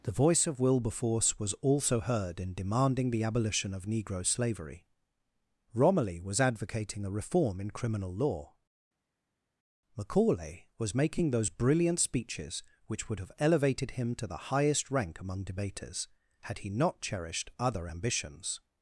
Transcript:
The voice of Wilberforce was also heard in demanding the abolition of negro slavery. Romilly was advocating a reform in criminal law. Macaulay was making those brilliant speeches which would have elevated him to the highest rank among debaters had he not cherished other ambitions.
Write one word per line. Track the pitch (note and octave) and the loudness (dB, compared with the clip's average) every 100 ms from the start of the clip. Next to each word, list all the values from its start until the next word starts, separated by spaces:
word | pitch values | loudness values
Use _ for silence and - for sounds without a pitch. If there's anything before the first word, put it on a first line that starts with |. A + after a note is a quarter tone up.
The | - G2 | -4 4
voice | D3+ E3 E3+ | 4 6 2
of | C3+ | 2
Wilberforce | B2+ C3 A2+ - A#2+ A2+ - - | 4 4 2 -2 0 2 2 0
was | G#2 - | -4 0
also | C#3 C#3+ - A#2+ | 2 2 2 0
heard | - A#2 F2+ F2 | 2 -2 -2 -4
in | F#2 | -6
demanding | F2+ F#2+ A2+ C3+ C3 B2+ | -4 -2 2 2 2 0
the | A2+ | 0
abolition | A2 A#2 A2 - G2+ | 2 2 2 0 -2
of | F#2+ | -6
negro | F#2+ A2+ G2 F#2 | -2 -4 -2 -2
slavery. | F2+ - A#2+ G2 D2+ - _ _ _ _ _ _ _ _ _ | 0 2 0 -2 -8 -12 _ _ _ _ _ _ _ _ _
Romilly | G#2+ D3+ F#3+ G#2+ E2+ | 4 6 6 0 -4
was | G2 G2 | -4 2
advocating | B2+ A2+ G#2 A2+ G#2+ G#2 | 2 0 -6 -6 -6 -6
a | G2 | -4
reform | G#2 - F3+ C3+ F2+ | -4 0 2 2 0
in | G#2 | -6
criminal | - A#2 G#2+ F#2+ | -4 -2 -2 -4
law. | F#2 C#3 E2+ C#2+ _ _ _ _ _ _ _ _ _ _ _ _ _ _ - | -2 -2 -2 -8 _ _ _ _ _ _ _ _ _ _ _ _ _ _ -12
Macaulay | G#2 F#3+ A3+ A2 D#2 F2 - _ | 0 4 4 2 -2 -12 -20 _
was | A2 | -2
making | B2 D#3 - E3 | 2 0 2 2
those | A#2+ G#2+ | 2 0
brilliant | - A#2+ D#3+ E3+ E3+ | 2 4 4 2 0
speeches | - C3 A2 - D2 - - _ - | 0 -2 -4 -10 -10 -12 -14 _ -8
which | A2 - | -8 -4
would | G2+ | -6
have | F#2+ - | -6 0
elevated | D3+ E3 C#3 B2+ C3 | 2 4 4 0 -4
him | - A#2+ | -2 -2
to | A#2+ G2+ | -2 -6
the | E2+ - | -8 -2
highest | C3+ D3 D3 - | 2 2 2 0
rank | C3+ G#2+ - | -2 -2 -6
among | F#2+ F#2+ | -6 -6
debaters | F#2 F#2+ G2+ - - - - _ _ _ | -4 -4 -4 -6 -10 -10 -10 _ _ _
had | - A2 | -10 -8
he | G2+ | -4
not | G#2 E3+ - | 0 0 0
cherished | - G2+ E2 - - - | -6 -6 -4 -6 -8 -2
other | B2 A2 E2+ | -2 -2 -6
ambitions. | E2+ A#2+ - D2 D2 - - _ _ | -4 -2 -2 -6 -10 -8 -10 _ _